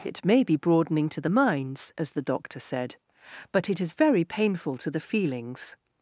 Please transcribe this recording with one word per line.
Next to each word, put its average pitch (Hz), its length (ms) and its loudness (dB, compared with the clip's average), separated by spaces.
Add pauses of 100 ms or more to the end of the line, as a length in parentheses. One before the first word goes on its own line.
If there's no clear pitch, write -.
It - 220 -12
may 240 180 6
be 160 120 4
broadening 156 540 2
to - 120 -6
the 151 100 -2
minds, 160 680 0
as 151 140 -4
the 147 100 -4
doctor 131 380 -4
said, 127 360 -6 (560)
but 185 160 0
it 190 120 -2
is 170 140 -2
very 269 300 4
painful 180 540 -2
to - 120 -4
the 156 100 -4
feelings." 127 760 -4 (260)